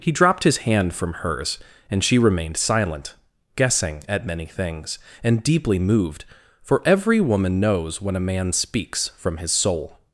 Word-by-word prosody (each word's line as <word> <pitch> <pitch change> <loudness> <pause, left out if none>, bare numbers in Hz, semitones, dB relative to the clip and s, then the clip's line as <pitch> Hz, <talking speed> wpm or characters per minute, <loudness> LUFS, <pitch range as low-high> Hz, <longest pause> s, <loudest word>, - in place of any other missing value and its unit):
He 170 - 0
dropped 180 +4 +4
his 160 -6 +5
hand 100 -7 0
from 90 -2 -5
hers - - -4 0.3
and 95 -2 -1
she 125 +8 +5
remained 85 -9 +2
silent, 100 -11 -1 0.4
guessing 125 - +1
at 100 0 -3
many 85 -2 -7
things, 80 -2 -7 0.3
and 115 -1 +2
deeply 145 - +1
moved, 90 -4 0 0.4
for - - +1
every 195 +5 +5
woman 95 - +1
knows 85 -6 -1
when 100 -1 -4
a - - -3
man 95 0 -3
speaks - - -1
from - - -6
his 85 0 -3
soul. - - 0
95 Hz, 165 wpm, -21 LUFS, 85-120 Hz, 0.4 s, his